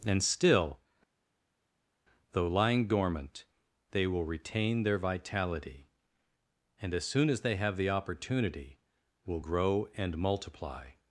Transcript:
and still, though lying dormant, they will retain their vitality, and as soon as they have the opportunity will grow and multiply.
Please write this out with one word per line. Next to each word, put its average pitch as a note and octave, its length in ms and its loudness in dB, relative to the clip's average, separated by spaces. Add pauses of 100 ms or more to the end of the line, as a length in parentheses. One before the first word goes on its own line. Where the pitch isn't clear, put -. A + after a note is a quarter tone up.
and G2 180 2
still, G2 560 4 (1500)
though F2 160 2
lying A2 400 4
dormant, F2+ 560 0 (480)
they F#2+ 160 2
will F2+ 160 0
retain G#2+ 600 -2
their G#2 140 2
vitality, F2+ 920 -4 (920)
and F2 120 -4
as F2 120 -2
soon D3+ 240 2
as B2 120 -2
they A2+ 140 0
have G2+ 200 0
the F#2+ 140 2
opportunity F#2+ 880 -4 (480)
will E2+ 140 -4
grow F2+ 580 0
and F2+ 220 -4
multiply. D#2+ 760 -4 (180)